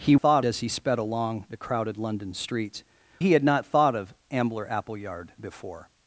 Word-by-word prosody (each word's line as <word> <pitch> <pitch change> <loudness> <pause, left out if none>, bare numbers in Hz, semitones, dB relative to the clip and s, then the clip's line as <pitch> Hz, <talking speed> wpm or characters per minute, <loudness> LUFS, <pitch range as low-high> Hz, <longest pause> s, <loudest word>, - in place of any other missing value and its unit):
He 145 - +7
thought 145 -2 +5
as 120 0 0
he 120 - -4
sped 120 +1 -1
along 110 -1 -3
the 115 - -12
crowded 110 -4 -3
London 105 -4 -6
streets 105 +2 -5 0.4
he 180 +1 +3
had 150 -3 +6
not 145 -1 +4
thought 150 -5 +4
of 100 -3 -7 0.2
Ambler 115 -6 -2
Appleyard 100 -5 -7
before. - - -13
115 Hz, 180 wpm, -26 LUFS, 105-135 Hz, 0.4 s, He